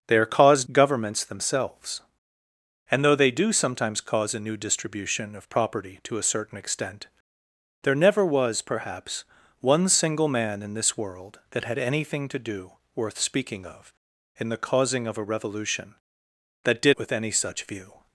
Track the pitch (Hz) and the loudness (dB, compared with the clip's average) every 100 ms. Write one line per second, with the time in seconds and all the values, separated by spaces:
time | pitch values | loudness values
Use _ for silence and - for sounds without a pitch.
0 | - 113 113 - 143 143 127 135 139 135 | 4 4 4 6 8 8 4 4 4 4
1 | 107 110 - 98 - 139 113 - - - | -2 -6 -8 -6 -4 -2 -4 -8 -12 -12
2 | _ _ _ _ _ _ _ _ _ 131 | _ _ _ _ _ _ _ _ _ 2
3 | 147 143 135 120 214 - 135 123 113 107 | 4 6 4 4 0 2 0 -2 -2 -4
4 | - 110 107 113 107 107 107 - 110 104 | -2 -2 0 -4 -6 -6 -4 -4 -4 -8
5 | 95 - 107 104 - 123 110 107 95 92 | -6 -6 -6 -12 -2 0 0 -2 -8 -18
6 | - 110 - 110 107 101 - - 98 107 | -8 -4 -2 -2 -6 -12 -10 -6 -8 -10
7 | - _ _ _ _ _ _ _ 143 139 | -18 _ _ _ _ _ _ _ 0 4
8 | 185 208 185 139 123 107 - 113 - 90 | 4 4 2 2 2 -2 -4 -6 -4 -12
9 | - - - _ _ _ 123 151 185 - | -10 -12 -12 _ _ _ 4 4 4 2
10 | 160 156 156 127 110 101 104 107 110 - | 2 0 0 2 -2 -4 -8 -2 -2 -2
11 | 101 92 95 - _ 123 117 120 123 151 | -8 -8 -16 -18 _ -8 -4 -4 -2 -2
12 | 151 147 139 139 113 101 92 _ _ - | -4 -6 -6 -8 -6 -8 -10 _ _ -6
13 | 107 - - 135 123 104 90 - - _ | -6 -4 -2 -2 -4 -10 -12 -18 -20 _
14 | _ _ _ _ 113 113 - 131 131 127 | _ _ _ _ -6 -4 0 2 2 0
15 | 113 107 104 107 110 104 104 - 101 _ | -4 -6 -4 -4 -4 -6 -6 -6 -8 _
16 | _ _ _ _ _ _ - 113 143 139 | _ _ _ _ _ _ -2 4 4 4
17 | 110 113 110 - 98 - - 101 90 - | 0 -4 -2 -2 -4 -8 -12 -12 -14 -20
18 | _ | _